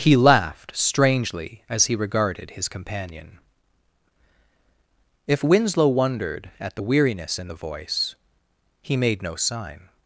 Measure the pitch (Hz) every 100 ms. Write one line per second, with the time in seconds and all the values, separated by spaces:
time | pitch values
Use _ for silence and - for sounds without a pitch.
0 | 156 135 135 127 82 - - - - -
1 | 135 131 117 85 80 - _ 113 - 110
2 | 104 110 104 87 92 - 90 101 90 104
3 | 92 80 80 - _ _ _ _ _ _
4 | _ _ _ _ _ _ _ _ _ _
5 | _ _ - 143 147 196 226 170 151 127
6 | 131 120 90 76 - _ 98 - 104 143
7 | 139 95 78 - 87 82 80 73 78 -
8 | - - _ _ _ _ _ _ - 135
9 | 123 101 95 82 - 117 87 76 - _